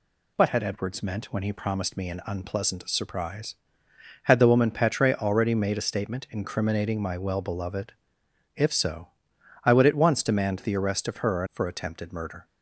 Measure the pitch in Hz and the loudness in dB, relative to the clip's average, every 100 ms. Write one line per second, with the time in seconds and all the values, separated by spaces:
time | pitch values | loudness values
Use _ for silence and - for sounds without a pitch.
0 | _ _ _ - 190 117 104 98 95 - | _ _ _ 2 2 2 -2 -4 -6 -4
1 | 98 98 - 101 98 101 101 98 92 - | -4 -4 -4 -4 -4 -2 -2 -2 -2 -4
2 | 90 87 - 98 90 104 95 90 - - | -6 -8 -6 -8 -4 -4 -4 -6 -8 -8
3 | 110 98 85 104 107 - _ _ _ _ | -6 -6 -6 -8 -14 -16 _ _ _ _
4 | - - - 123 120 120 117 - 113 - | -20 -6 4 8 8 8 4 2 0 4
5 | 135 131 107 104 113 113 101 104 - 104 | 2 2 2 2 2 2 0 -2 -2 -4
6 | 104 123 - 110 98 - 110 107 104 107 | -4 -8 -8 -8 -4 0 0 2 0 -2
7 | 101 90 95 95 92 87 87 98 101 _ | -2 -4 -2 -2 -4 -6 -4 -6 -8 _
8 | _ _ _ _ _ - 151 - 85 80 | _ _ _ _ _ -2 0 0 -4 -6
9 | 87 _ _ _ _ - 127 123 131 156 | -16 _ _ _ _ -2 4 6 6 6
10 | 165 139 - 104 98 92 - 101 98 95 | 2 2 0 0 0 -2 -2 -2 -2 -2
11 | - - 117 90 92 - 90 - 82 85 | -6 -4 -2 -2 -4 -4 -6 -4 -10 -10
12 | 85 90 82 85 _ _ | -10 -8 -10 -12 _ _